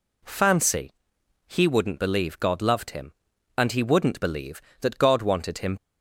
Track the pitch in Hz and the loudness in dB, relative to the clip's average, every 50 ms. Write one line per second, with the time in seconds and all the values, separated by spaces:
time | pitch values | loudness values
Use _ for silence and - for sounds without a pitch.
0 | _ _ _ _ _ - - - 202 196 190 165 - - - 80 67 - _ _ | _ _ _ _ _ -16 -2 2 4 4 4 4 2 0 -2 -2 -6 -8 _ _
1 | _ _ _ _ _ _ _ _ _ _ - - 180 170 131 113 95 104 80 69 | _ _ _ _ _ _ _ _ _ _ 0 2 2 4 4 2 2 0 -4 -2
2 | 98 95 98 101 92 80 - _ - 95 90 87 107 110 120 113 - - - 78 | -2 0 0 0 -2 -2 -4 _ -2 -2 0 0 2 0 0 0 -2 -10 -12 -12
3 | 69 71 _ _ _ _ _ _ _ _ _ - 123 120 117 127 120 113 147 180 | -12 -12 _ _ _ _ _ _ _ _ _ -2 -2 0 0 -2 2 2 2 2
4 | 156 135 - - - 87 78 71 69 69 73 - _ _ _ _ - 127 - _ | 2 0 -2 -2 -4 -4 -4 -4 -8 -10 -14 -16 _ _ _ _ -4 -4 0 _
5 | 139 135 131 120 110 101 95 90 85 - 80 - - 92 95 - _ _ _ _ | 4 4 4 4 2 0 0 0 -2 -8 -10 -6 -4 -6 -6 -6 _ _ _ _